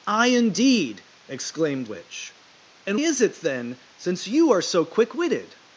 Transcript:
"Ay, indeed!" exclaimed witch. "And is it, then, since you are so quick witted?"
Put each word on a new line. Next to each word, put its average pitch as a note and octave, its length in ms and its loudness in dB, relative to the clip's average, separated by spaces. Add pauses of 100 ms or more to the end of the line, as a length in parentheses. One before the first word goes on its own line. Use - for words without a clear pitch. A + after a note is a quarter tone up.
"Ay, A3 200 2
indeed!" A3+ 760 2 (220)
exclaimed C3+ 600 -4
witch. - 520 -14 (500)
"And G#3 160 -2
is C#4+ 260 0
it, F#3 200 0
then, B2 360 -6 (180)
since F3+ 300 -4
you D4 240 2
are F#3 120 4
so E3 220 0
quick A3+ 300 0
witted?" B3 440 -4 (200)